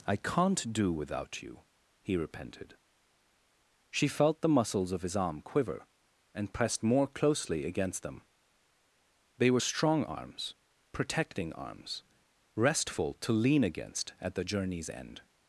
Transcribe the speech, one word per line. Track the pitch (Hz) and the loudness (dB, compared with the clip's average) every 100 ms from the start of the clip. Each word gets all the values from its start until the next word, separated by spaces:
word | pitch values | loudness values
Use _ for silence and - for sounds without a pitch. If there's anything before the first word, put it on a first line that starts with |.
| - | -2
"I | |
can't | 98 - - 190 190 113 | -2 0 2 4 2 -2
do | 107 98 | 0 2
without | 80 73 69 67 - | 0 -4 -6 -6 -10
you," | 58 60 _ _ _ _ | -12 -16 _ _ _ _
he | - 90 | -2 0
repented. | 76 - 64 - - - _ _ _ _ _ _ _ _ _ _ _ | -2 -6 -12 -14 -18 -20 _ _ _ _ _ _ _ _ _ _ _
She | - 143 | -2 0
felt | - 151 156 | 4 2 4
the | 165 | 4
muscles | 143 110 104 92 | 4 4 0 0
of | 90 | -2
his | 87 | -2
arm | 98 90 76 | 0 0 -2
quiver, | - 151 110 60 - _ _ _ _ | -2 -2 -2 -6 -12 _ _ _ _
and | - 104 | -8 -6
pressed | - 113 - | 0 0 2
more | 110 131 135 | 4 4 2
closely | - 147 151 - 82 | 2 2 2 -2 -2
against | 73 95 95 - | -2 -2 -2 -4
them. | 76 67 _ _ _ _ _ _ _ _ _ _ _ - | -10 -12 _ _ _ _ _ _ _ _ _ _ _ 2
They | 123 | 4
were | 127 | 4
strong | - - 156 156 | 2 2 2 2
arms, | 107 78 64 - - - _ _ _ | 0 -6 -10 -12 -12 -14 _ _ _
protecting | - 131 - 160 - 82 | -4 -2 -2 -2 -4 -6
arms, | - 60 50 - - _ _ _ _ _ | -6 -12 -12 -12 -12 _ _ _ _ _
restful | - 127 160 - - 76 - | 0 2 2 -2 -2 -2 -2
to | - | 0
lean | 110 123 147 | 2 4 4
against | 101 76 53 - - - | 2 -2 -8 -8 -8 -6
at | 92 | -6
the | 92 | -4
journey's | 90 101 95 85 78 | -2 -2 -2 -4 -6
end. | 64 60 57 _ _ | -10 -12 -16 _ _